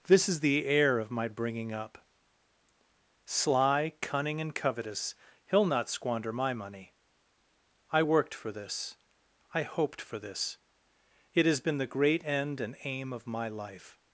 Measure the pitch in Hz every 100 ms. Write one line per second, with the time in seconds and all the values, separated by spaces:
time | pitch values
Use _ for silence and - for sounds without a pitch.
0 | - 185 - 160 147 143 139 147 147 120
1 | 107 120 113 107 117 113 113 107 110 -
2 | _ _ _ _ _ _ _ _ _ _
3 | _ _ - - - 131 135 143 160 _
4 | - 139 147 156 156 - 139 120 110 104
5 | - - - _ _ 196 196 131 113 -
6 | 123 117 110 117 131 120 101 98 92 _
7 | _ _ _ _ _ _ _ _ _ 156
8 | 160 156 - - 110 104 101 - - -
9 | _ _ _ _ _ 170 139 - 151 -
10 | - 110 101 95 - - _ _ _ _
11 | _ _ _ 170 160 139 160 143 131 139
12 | 143 165 151 143 143 135 110 - 139 131
13 | 131 123 120 113 113 107 104 95 - _
14 | _